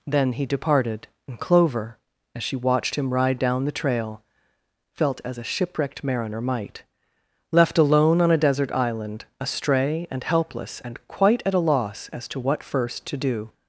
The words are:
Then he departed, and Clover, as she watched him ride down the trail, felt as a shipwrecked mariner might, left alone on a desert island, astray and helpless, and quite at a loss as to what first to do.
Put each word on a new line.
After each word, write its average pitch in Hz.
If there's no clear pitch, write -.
Then 135
he 135
departed, 127
and 120
Clover, 123
as 120
she -
watched 127
him 135
ride 131
down 127
the 147
trail, 117
felt 139
as 120
a 117
shipwrecked -
mariner 113
might, 123
left 165
alone 156
on 170
a 160
desert 139
island, 113
astray 147
and 127
helpless, -
and 120
quite 214
at 190
a 185
loss 135
as -
to 139
what 131
first -
to 143
do. 120